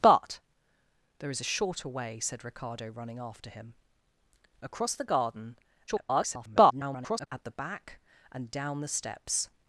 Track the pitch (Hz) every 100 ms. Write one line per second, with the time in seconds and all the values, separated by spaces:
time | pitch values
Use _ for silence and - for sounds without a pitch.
0 | 226 156 - - _ _ _ _ _ _
1 | _ _ 143 131 - - 202 175 139 127
2 | 117 113 - 123 120 - 123 113 113 113
3 | 117 120 120 107 - 107 113 - _ _
4 | _ _ _ _ _ _ - - 233 -
5 | 254 147 117 110 113 120 _ _ - 214
6 | - - - 123 - - 190 127 139 131
7 | 123 220 - 127 120 - 147 208 - -
8 | _ - - 131 120 139 143 143 147 -
9 | - - - - - _